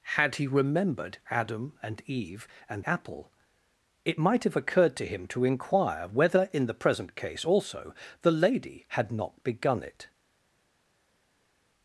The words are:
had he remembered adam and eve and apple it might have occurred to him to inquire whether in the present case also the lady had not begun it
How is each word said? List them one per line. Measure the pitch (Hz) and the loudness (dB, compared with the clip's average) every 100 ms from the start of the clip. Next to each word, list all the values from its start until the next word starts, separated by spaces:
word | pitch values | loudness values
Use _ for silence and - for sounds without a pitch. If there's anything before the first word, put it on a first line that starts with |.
had | - - 147 | -2 0 0
he | - 139 | 0 0
remembered | 139 139 156 196 123 82 - - | 2 2 2 0 -2 -6 -12 -4
adam | 120 107 110 131 - | -4 -2 -6 -8 -10
and | 110 104 | -10 -10
eve | - 131 87 98 - - - | -6 -6 -6 -12 -16 -20 -10
and | 98 | -8
apple | 120 - - 73 - _ _ _ _ _ _ _ 160 | -4 -4 -6 -14 -16 _ _ _ _ _ _ _ -4
it | 156 | 2
might | 165 240 | 2 2
have | 202 151 | 2 -2
occurred | - 185 165 - | 2 4 4 2
to | 95 | -6
him | 98 90 | -6 -6
to | 123 | 0
inquire | 127 131 - 196 143 78 90 | 2 2 2 2 2 -2 -4
whether | 110 170 - 190 | 2 4 4 2
in | 151 120 | 0 0
the | - | 2
present | 160 117 95 - | 0 0 -4 -8
case | 85 82 | -10 -6
also | 160 190 - - - - - - | 2 2 0 -12 -14 -16 -20 2
the | 170 | 2
lady | 160 185 262 - - _ | 6 4 2 -4 -16 _
had | - 107 | -4 -2
not | 113 98 _ | -2 -4 _
begun | - 110 143 131 | -6 -2 0 0
it | - _ - _ _ _ _ _ _ _ _ _ _ _ _ _ _ _ _ _ | -4 _ -20 _ _ _ _ _ _ _ _ _ _ _ _ _ _ _ _ _